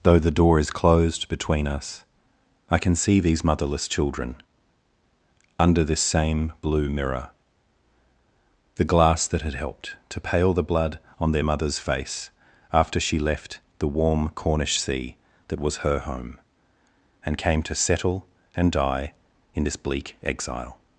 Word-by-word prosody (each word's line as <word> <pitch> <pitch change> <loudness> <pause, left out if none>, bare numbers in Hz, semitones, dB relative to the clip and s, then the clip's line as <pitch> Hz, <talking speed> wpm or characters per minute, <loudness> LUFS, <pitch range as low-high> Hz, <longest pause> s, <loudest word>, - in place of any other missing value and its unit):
Though 85 -1 +8
the 85 +1 +2
door 85 +1 +6
is 75 - +1
closed 85 0 +3
between 75 -3 -1
us, 70 0 -7 0.7
I - - +5
can 90 - +2
see 100 +4 +5
these 80 -2 +1
motherless 75 -3 0
children 65 -4 -2 1.2
under 85 -1 +5
this 80 0 0
same 80 0 +1
blue 75 -2 0
mirror 65 -3 -4 1.5
the - - +2
glass 80 -1 +5
that 85 -2 -2
had 80 -4 -5
helped 65 - -8
to - - -9
pale 90 +1 +2
the - - +1
blood 80 -1 -1 0.2
on 80 -1 +1
their 75 -1 +1
mother's 75 -1 -1
face - - -4 0.4
after - - +3
she 80 - +1
left 75 -1 -3 0.2
the 75 - 0
warm 80 +1 +1
Cornish 75 -3 0
sea 65 -2 -4 0.3
that - - -6
was 75 +1 -2
her 70 -1 0
home, 60 -1 -9 0.9
and 75 0 -2
came 80 -2 +1
to - - -6
settle 90 0 +1 0.3
and 90 0 +3
die 70 -3 -1 0.4
in 75 - -1
this 75 -1 -1
bleak 70 0 -6
exile. 60 0 -5
75 Hz, 150 wpm, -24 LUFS, 70-85 Hz, 1.5 s, Though